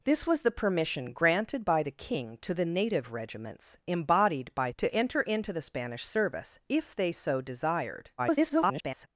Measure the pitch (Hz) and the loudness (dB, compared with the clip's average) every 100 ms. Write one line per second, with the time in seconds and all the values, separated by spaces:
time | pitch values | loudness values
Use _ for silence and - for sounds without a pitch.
0 | - 302 - 330 233 - 208 175 160 151 | 4 2 4 4 2 2 0 2 0 -2
1 | 123 123 165 175 220 269 202 160 147 - | -6 4 4 4 0 -2 2 2 0 -6
2 | - 170 117 117 - 175 170 175 226 175 | -4 -4 -4 -8 -4 0 0 0 0 -2
3 | 117 113 113 107 110 - - - - 175 | -2 -8 -8 -8 -10 -10 -12 -10 -4 -2
4 | 151 175 208 147 120 - 127 - 131 202 | 4 4 4 2 -4 -4 -4 0 0 0
5 | 247 302 - 214 214 165 - 135 120 120 | 0 0 0 -2 -2 -4 -4 -6 -6 -6
6 | - 220 202 80 - - _ 302 - - | -2 0 0 -2 -8 -10 _ -2 -2 -2
7 | 180 165 - 131 131 123 156 170 117 - | -2 0 0 -2 -2 -4 -2 0 -4 -8
8 | - - 123 302 320 311 311 - 143 127 | -16 -2 2 2 4 4 2 0 -6 -8
9 | - | -10